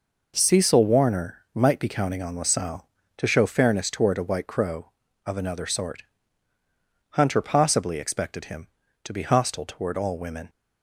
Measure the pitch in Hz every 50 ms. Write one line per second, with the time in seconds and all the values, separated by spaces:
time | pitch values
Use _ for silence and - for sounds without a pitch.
0 | _ _ _ _ _ _ _ - - - 185 190 180 - - 123 110 104 113 131
1 | 139 123 101 90 85 95 - _ _ _ _ 113 120 139 143 - - - - -
2 | 101 92 92 92 92 85 87 87 87 - - - 92 85 80 85 _ _ _ _
3 | _ _ _ - - - - 127 107 - - - 131 120 107 98 - - - -
4 | 113 104 92 95 90 90 95 92 - - - - 107 87 80 82 - _ _ _
5 | _ _ _ _ _ 101 98 98 92 92 87 87 92 - - - 95 85 - -
6 | _ _ _ _ _ _ _ _ _ _ _ _ _ _ _ _ _ _ _ _
7 | _ _ - - 147 131 - 110 - - - 143 160 156 - - 95 90 82 73
8 | 73 - - - 87 - - 87 - - 85 80 82 _ _ _ _ _ _ _
9 | _ - 101 101 92 - 131 127 123 - - - 76 - - _ 95 87 85 92
10 | 101 98 90 82 87 85 80 82 82 - _ _ _ _ _ _